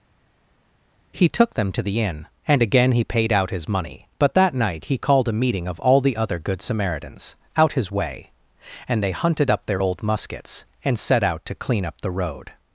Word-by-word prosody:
He 175 -3 +4
took 235 +5 +3
them 105 -5 -1
to - - -2
the 100 +4 -1
inn, 80 -7 -3 0.2
and 145 -4 +4
again 125 +3 +5
he 120 -2 +2
paid 115 -1 0
out 95 -3 +2
his 85 -5 -5
money, 95 -4 -5
but 140 - +3
that 190 -2 +5
night 105 -11 -2
he 135 - 0
called 135 -2 +2
a 110 +1 -1
meeting 100 -9 0
of 90 -2 -6
all 130 +2 +5
the 135 -4 +1
other 105 -7 -2
good 95 +2 -4
Samaritans 100 - -3 0.2
"out 155 -3 +4
his 100 -5 -2
way" 100 0 -5 0.6
and 115 -4 0
they 95 - 0
hunted 150 - +1
up - - -1
their 95 -2 -1
old 95 0 -1
muskets 110 -1 -2 0.2
and - - +1
set - - +4
out - - -2
to - - -4
clean 105 -7 -2
up 85 - -9
the 95 - -3
road. 90 -5 -6
110 Hz, 205 wpm, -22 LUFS, 95-130 Hz, 0.6 s, again